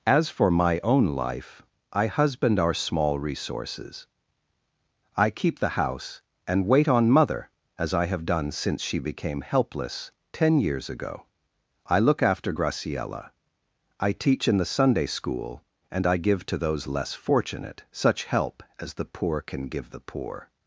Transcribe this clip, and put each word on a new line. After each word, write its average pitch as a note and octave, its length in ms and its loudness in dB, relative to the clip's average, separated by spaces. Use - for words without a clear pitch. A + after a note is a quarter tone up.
As D3 240 4
for G2+ 200 4
my F2 320 4
own A2+ 320 4
life, B1+ 480 -6
I G#2 140 0
husband B2+ 520 2
our E2+ 140 2
small D2+ 480 0
resources; C2 880 -8
I G#2+ 160 2
keep - 300 -2
the - 160 -2
house, C2 460 -4
and F#2 180 2
wait C#3+ 220 4
on A#2+ 220 4
mother, B2+ 400 2
as E2+ 140 -2
I F2 140 2
have F2 180 -4
done E2 260 0
since D#2+ 320 -4
she - 160 -4
became D2 440 -6
helpless, - 680 -4
ten D#3+ 260 2
years C#2+ 300 0
ago. G1+ 380 -10
I F2+ 120 4
look C#3 220 4
after G2 320 0
Graciella. C#2 800 -4
I G2+ 120 0
teach C3+ 360 0
in G#2 100 4
the F2+ 80 2
Sunday G#2+ 420 2
School, B1 560 -6
and F#2 160 -2
I F2+ 120 4
give F#2 280 2
to E2+ 120 -2
those D#2 280 -2
less C#2 300 -4
fortunate - 680 -2
such - 340 0
help F2+ 360 -2
as D#2 160 -10
the - 120 -6
poor D#2+ 360 -4
can C2+ 260 -8
give C#2 220 -8
the B1 120 -14
poor." G#1+ 460 -10